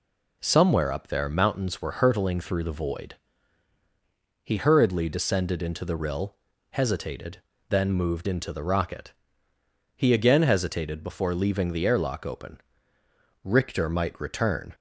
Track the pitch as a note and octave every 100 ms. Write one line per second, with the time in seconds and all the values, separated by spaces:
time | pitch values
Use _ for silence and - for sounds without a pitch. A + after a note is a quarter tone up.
0 | _ _ _ _ - D#3 F#3 G#2+ C#2 C#2+
1 | - C#2+ C#2+ D#2+ G2+ F#2+ F#2+ - D#2 -
2 | B2+ A2+ F#2+ F2+ - F2 E2 D2+ D2 C#2
3 | - - _ _ _ _ _ _ _ _
4 | _ _ _ _ - G#2+ D3 D#3 A2 F2+
5 | E2 E2+ - G2 F2+ F2 E2+ E2 E2+ E2
6 | D2+ C#2+ F#2+ _ _ _ _ - B2 F#2+
7 | D#2+ C#2+ E2+ - _ _ _ G2 G2 F#2
8 | F2 E2 G2 F2+ E2+ D2+ D#2 G2 F2+ -
9 | - _ _ _ _ _ _ _ _ _
10 | B2 A#2 A#2+ D3 D3+ G2 F2 F2 D#2 D#2
11 | F2 - F2+ F2 G2+ F#2 F2 E2 F#2 A#2+
12 | D2 C2+ D2+ B1 - C#2 _ _ _ _
13 | _ _ _ _ F#2+ A#2+ B2+ - D#2+ E2+
14 | E2+ - D2 - A2+ E2+ F2 -